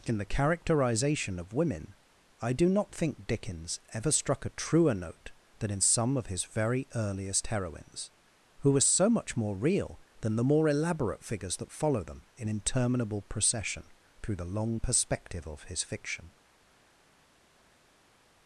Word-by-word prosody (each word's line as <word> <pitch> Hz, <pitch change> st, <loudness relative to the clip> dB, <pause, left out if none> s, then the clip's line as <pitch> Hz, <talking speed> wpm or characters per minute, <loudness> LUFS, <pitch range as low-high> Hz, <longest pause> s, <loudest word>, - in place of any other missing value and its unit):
In 120 Hz, -3 st, 0 dB
the 100 Hz, -, -5 dB
characterization 140 Hz, -, +1 dB
of 90 Hz, +5 st, -12 dB
women 135 Hz, -7 st, -2 dB, 0.5 s
I 115 Hz, +2 st, -1 dB
do 175 Hz, +7 st, +4 dB
not 200 Hz, +2 st, +1 dB
think 120 Hz, -, -4 dB
Dickens 85 Hz, -8 st, -5 dB
ever 110 Hz, +8 st, -2 dB
struck 130 Hz, -, +2 dB
a -, -, -13 dB
truer 155 Hz, -5 st, +3 dB
note 90 Hz, -3 st, -11 dB, 0.3 s
than 110 Hz, -, -3 dB
in 100 Hz, -1 st, -5 dB
some 115 Hz, +7 st, +5 dB
of 120 Hz, -, -3 dB
his 90 Hz, -3 st, -3 dB
very 120 Hz, +4 st, -2 dB
earliest 100 Hz, -3 st, -1 dB
heroines, -, -, -7 dB, 0.5 s
who 140 Hz, -, +5 dB
were 140 Hz, 0 st, +4 dB
so 190 Hz, -, +7 dB
much 220 Hz, -, -1 dB
more 105 Hz, -3 st, -2 dB
real 95 Hz, -, -1 dB, 0.2 s
than 110 Hz, 0 st, -1 dB
the 120 Hz, +3 st, +2 dB
more 155 Hz, +2 st, +5 dB
elaborate 155 Hz, 0 st, 0 dB
figures 100 Hz, -6 st, -5 dB
that -, -, -11 dB
follow 150 Hz, -3 st, 0 dB
them -, -, -16 dB
in 110 Hz, -6 st, -6 dB
interminable 110 Hz, -1 st, -1 dB
procession 105 Hz, -2 st, 0 dB, 0.3 s
through 105 Hz, -4 st, -5 dB
the 90 Hz, -, -8 dB
long 110 Hz, +4 st, -3 dB
perspective 125 Hz, -8 st, 0 dB
of 75 Hz, -2 st, -13 dB
his -, -, -3 dB
fiction. 85 Hz, -, -8 dB
115 Hz, 155 wpm, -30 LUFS, 100-140 Hz, 0.5 s, so